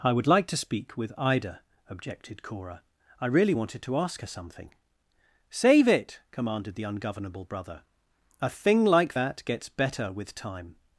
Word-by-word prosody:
"I 125 -1 +3
would 120 +2 0
like 180 +5 +5
to 165 - -3
speak 115 -6 -5
with 115 -2 -6
Ida," 130 -3 -1 0.3
objected - - -13
Cora. 90 -5 -12 0.4
"I 125 - -3
really 180 +9 +4
wanted 110 -8 -4
to 130 +2 -3
ask 175 +1 -3
her - - -12
something." 85 -2 -14 0.8
"Save 270 +2 +6
it," 225 - +2
commanded 110 -5 -6
the 110 - -7
ungovernable 100 -2 -8
brother. 95 -1 -11 0.6
"A - - -1
thing 215 +2 +3
like 170 -7 +5
that 130 +1 -3
gets 120 -2 -5
better 130 -6 -3
with 100 0 -11
time." 90 - -12
120 Hz, 165 wpm, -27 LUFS, 100-155 Hz, 0.8 s, Save